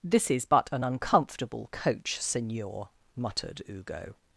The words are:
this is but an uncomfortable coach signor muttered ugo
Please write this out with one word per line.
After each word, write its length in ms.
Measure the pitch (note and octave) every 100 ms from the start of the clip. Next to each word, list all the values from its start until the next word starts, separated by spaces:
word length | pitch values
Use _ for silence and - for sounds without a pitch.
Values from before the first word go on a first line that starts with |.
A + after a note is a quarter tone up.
this 280 | F3 A3 -
is 140 | B2+
but 260 | - C#3 -
an 140 | B2+
uncomfortable 840 | B2+ B2+ - B3+ D3 - B2 A#2 A2+
coach 480 | - - - - -
signor 680 | - B2 A2+ A2+ G2+ G2+ G2+ _ _ -
muttered 460 | A#2+ - - - -
ugo 460 | G2 F#2+ D#2+ F2+ - _